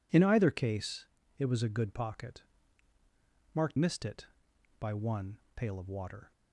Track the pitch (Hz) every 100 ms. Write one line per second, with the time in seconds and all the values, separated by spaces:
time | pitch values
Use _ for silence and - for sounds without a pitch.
0 | _ 165 196 220 170 - 120 107 - -
1 | - _ _ _ 135 120 113 107 107 -
2 | 113 - 113 - _ _ _ _ _ _
3 | _ _ _ _ _ 160 160 127 175 -
4 | 107 - - _ _ _ _ _ 110 104
5 | 113 107 95 101 _ - 113 95 90 98
6 | 90 101 - _ _